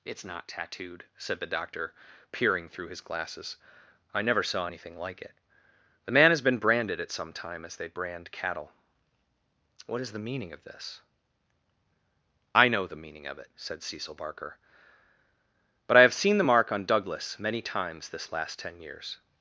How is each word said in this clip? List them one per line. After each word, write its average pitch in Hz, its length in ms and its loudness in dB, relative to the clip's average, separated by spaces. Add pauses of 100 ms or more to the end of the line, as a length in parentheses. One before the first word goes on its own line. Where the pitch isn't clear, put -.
"It's - 220 -12
not 90 220 -10
tattooed," 87 580 -10 (100)
said - 240 -6
the 85 120 -6
doctor, 82 420 -6 (380)
peering 92 360 2
through 85 200 -10
his 87 140 -12
glasses. 80 560 -8 (560)
"I 104 100 -2
never 110 180 4
saw 90 260 -2
anything 85 320 -10
like 90 240 -8
it. - 120 -14 (720)
The 113 80 -4
man 151 180 10
has 156 100 2
been 123 180 4
branded 107 420 2
at 85 100 -6
some 80 220 -6
time 85 320 -10
as 82 120 -12
they 85 120 -8
brand 87 420 -8
cattle. 87 420 -6 (1120)
What 120 140 -4
is 117 120 -6
the 107 60 -8
meaning 110 340 -6
of 73 100 -16
this?" - 380 -14 (1500)
"I 120 140 10
know 101 180 2
the 80 100 -12
meaning 76 300 -14
of 69 120 -8
it," - 180 -16
said - 260 -8
Cecil 78 320 -10
Barker; 76 440 -10 (1300)
"but 117 80 8
I 127 60 12
have 123 120 8
seen 208 240 4
the 185 60 4
mark 120 280 4
on 101 140 -2
Douglas 95 540 0
many 110 240 -4
times 85 460 -6
this - 220 -10
last 80 280 -6
ten 87 200 -12
years." 76 380 -12 (240)